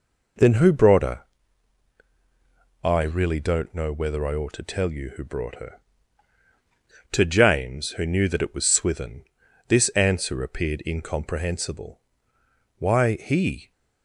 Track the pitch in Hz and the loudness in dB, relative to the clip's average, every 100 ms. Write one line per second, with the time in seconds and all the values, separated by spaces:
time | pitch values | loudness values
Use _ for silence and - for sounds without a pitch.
0 | _ _ _ - 123 113 180 156 107 95 | _ _ _ 4 4 6 4 8 6 6
1 | 67 62 _ _ _ _ _ _ _ _ | 2 -6 _ _ _ _ _ _ _ _
2 | _ _ _ _ _ _ _ _ 87 85 | _ _ _ _ _ _ _ _ 0 0
3 | 78 85 87 80 71 82 - 85 78 76 | 0 0 0 0 0 -2 -2 -4 -6 -4
4 | 78 76 73 76 73 - - - 92 73 | -4 -2 -4 -4 -6 -10 -10 -4 -4 -4
5 | 65 - 69 69 60 - 60 - _ _ | -10 -10 -8 -8 -8 -10 -16 -18 _ _
6 | _ _ _ _ _ _ _ _ _ - | _ _ _ _ _ _ _ _ _ -20
7 | _ - 90 90 113 73 64 67 - - | _ 0 2 4 4 4 -4 -10 -10 -6
8 | 82 92 98 82 78 71 - - 90 78 | -2 0 0 0 -4 -2 0 0 0 -4
9 | 62 62 - _ _ _ _ 120 - 101 | -8 -12 -20 _ _ _ _ 2 2 2
10 | 95 92 - 64 65 - 80 76 - 82 | 2 2 -2 -6 -6 -4 -4 -4 -4 -6
11 | - 80 78 80 87 87 - 80 - - | -4 -8 -6 -6 -4 -6 -8 -10 -14 -18
12 | _ _ _ _ _ _ _ _ 92 120 | _ _ _ _ _ _ _ _ 0 2
13 | 120 110 - 151 185 65 - _ _ _ | 2 0 -2 0 0 -4 -14 _ _ _